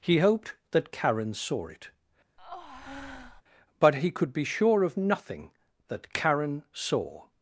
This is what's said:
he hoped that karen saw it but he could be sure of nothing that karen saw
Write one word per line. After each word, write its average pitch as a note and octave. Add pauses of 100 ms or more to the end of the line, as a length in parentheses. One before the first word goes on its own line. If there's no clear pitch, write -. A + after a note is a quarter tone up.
he F3
hoped G#3 (160)
that -
karen A2
saw G2
it - (1900)
but D3+
he D3+
could C#3
be D3+
sure G#3+
of F3
nothing F#3+ (340)
that -
karen D3
saw D#2 (140)